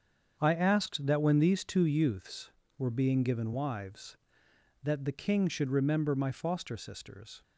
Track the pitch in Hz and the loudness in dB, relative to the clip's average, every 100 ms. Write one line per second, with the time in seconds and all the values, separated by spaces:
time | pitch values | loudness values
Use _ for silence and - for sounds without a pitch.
0 | _ _ _ _ 151 165 185 208 - - | _ _ _ _ 0 2 2 2 0 -4
1 | 139 147 151 147 165 190 - 185 165 147 | 0 2 4 6 4 2 0 2 2 2
2 | 151 95 - - - _ _ - 127 120 | 0 -2 -10 -16 -16 _ _ -6 -4 0
3 | 131 131 123 117 110 120 143 110 98 98 | 2 2 0 -2 -4 -4 -4 -6 -10 -14
4 | - - _ _ _ _ _ _ 143 151 | -20 -20 _ _ _ _ _ _ -4 -2
5 | 139 - - 202 185 - 139 139 139 156 | -4 -4 0 2 2 0 0 2 2 2
6 | 151 135 135 - 165 180 - 113 - 110 | 0 0 -2 -2 -4 -4 -6 -10 -10 -14
7 | - 98 98 - _ | -16 -18 -18 -20 _